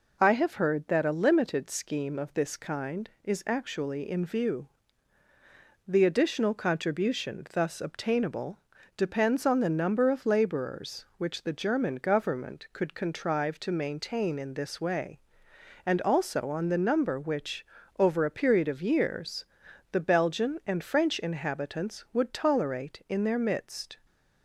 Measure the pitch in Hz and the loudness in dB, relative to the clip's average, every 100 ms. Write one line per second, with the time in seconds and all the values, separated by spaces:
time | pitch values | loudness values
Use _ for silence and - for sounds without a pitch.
0 | _ _ 196 233 339 - 160 151 - 165 | _ _ 4 4 0 2 0 0 0 0
1 | 156 160 226 330 247 139 - - - 147 | 0 2 4 4 2 -4 -4 -10 -4 -4
2 | 139 143 147 - 143 - - 147 135 175 | -4 -6 -4 -2 -2 -4 -6 -6 -4 -6
3 | 220 _ - 196 - 254 - - 139 139 | -10 _ -6 -4 -2 -4 -4 -6 -4 -4
4 | - 180 175 226 240 131 - _ _ _ | -4 -2 -2 -2 -2 -4 -8 _ _ _
5 | _ _ _ _ - - - _ - 190 | _ _ _ _ -20 -20 -20 _ 2 6
6 | 185 175 320 - 214 202 185 160 170 156 | 6 6 2 2 0 2 0 0 -2 0
7 | 208 254 - 110 - - 160 - 156 - | 0 0 -6 -10 -4 -2 -2 -2 -10 -6
8 | 226 233 196 117 131 196 _ _ - - | 0 0 0 -4 -8 -10 _ _ -20 -4
9 | 190 226 220 262 277 254 190 160 170 214 | -2 2 2 2 2 2 2 0 0 2
10 | 254 269 226 214 220 151 127 - - - | 2 2 2 2 2 0 -4 -8 -12 -14
11 | - _ 170 - 170 151 196 247 202 127 | -18 _ -6 -4 -6 -4 -2 0 0 -2
12 | 185 208 208 127 127 143 - - 160 - | 2 2 2 -4 -6 -12 -16 -6 -6 -4
13 | 175 160 170 151 147 156 - 170 147 147 | -6 -4 -2 0 -2 -4 -4 -2 -2 -6
14 | - 233 196 143 139 135 139 - 165 175 | -6 -2 -2 -2 -6 -6 -8 -6 -4 -4
15 | 151 - _ _ - - - - - 180 | -6 -12 _ _ -20 -20 -20 -8 0 2
16 | - 285 - 147 123 156 170 175 196 311 | 4 2 2 -4 -2 -2 0 2 2 2
17 | 247 135 151 147 - - - - - - | 0 -2 -2 -4 -4 -10 -12 -20 -20 4
18 | 190 165 151 - 269 208 151 135 185 311 | 4 4 0 2 4 6 4 -2 0 2
19 | 185 - 165 - - _ - - _ 185 | 2 -2 -8 -12 -14 _ -20 -20 _ -2
20 | 165 170 170 160 240 311 - 180 - 285 | 4 4 4 0 -2 -2 -4 -4 0 2
21 | 330 - 170 160 151 143 143 156 208 - | 2 0 -4 -4 -4 -4 -6 -4 -6 -8
22 | - 226 247 - 311 277 147 127 143 - | -4 -2 -2 0 2 2 0 -4 -8 -14
23 | - 196 214 240 226 175 - - - - | -4 -2 0 0 0 -2 -4 -14 -14 -16
24 | _ _ _ _ | _ _ _ _